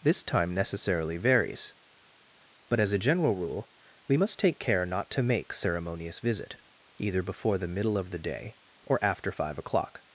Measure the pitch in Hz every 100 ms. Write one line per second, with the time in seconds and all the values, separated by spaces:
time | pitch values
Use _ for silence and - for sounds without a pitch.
0 | 139 113 - 107 87 90 98 98 - 87
1 | 80 85 113 127 58 - - - _ _
2 | - _ _ - - _ _ 110 104 101
3 | 110 180 147 95 82 78 - - - -
4 | - 139 202 - 190 151 - 95 90 92
5 | - - 123 110 - - 98 85 85 82
6 | 82 - 117 101 - - - _ - -
7 | 101 92 92 95 113 98 87 90 110 104
8 | 90 87 85 58 117 - _ - - 135
9 | 101 92 95 - 78 73 - 104 - -
10 | -